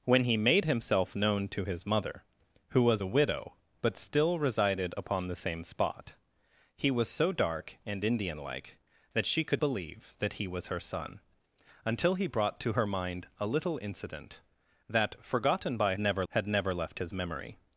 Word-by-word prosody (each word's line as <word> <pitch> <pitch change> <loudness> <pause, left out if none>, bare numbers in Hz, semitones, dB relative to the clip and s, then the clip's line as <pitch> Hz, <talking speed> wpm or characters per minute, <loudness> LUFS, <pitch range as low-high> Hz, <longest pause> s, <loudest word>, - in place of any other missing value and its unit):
"When 125 0 +6
he 120 -2 +4
made 120 - +6
himself 115 - +2
known 100 -1 +2
to 100 - -3
his 90 -2 -5
mother, 105 -1 -1 0.5
who 130 - +5
was 115 -4 +4
a 95 - -2
widow, 140 +8 +1 0.2
but - - +1
still 160 +4 +2
resided 100 - +1
upon 95 -2 -2
the 90 - -4
same 85 -1 -4
spot, - - -3 0.6
he 140 - +2
was 120 -4 +1
so 170 +5 +2
dark 80 - -2
and 100 0 -4
Indian 100 -9 0
like, 65 -2 -9 0.3
that - - +1
she 160 - +3
could 155 - 0
believe 125 - -3
that 105 - -1
he 100 - -4
was 90 -1 -6
her - - -3
son, - - -7 0.6
until 170 +12 +3
he 195 0 0
brought 105 -10 -1
to 115 -3 0
her 110 - +3
mind 90 -3 -4
a 105 - 0
little 155 - 0
incident, 100 -2 -9 0.5
that, - - +2
forgotten 120 - +1
by 100 -3 +3
never, 100 -2 +1
had - - 0
never 100 -2 +1
left 85 -2 -5
his 90 0 -5
memory. 90 -4 -6
105 Hz, 180 wpm, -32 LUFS, 90-125 Hz, 0.6 s, When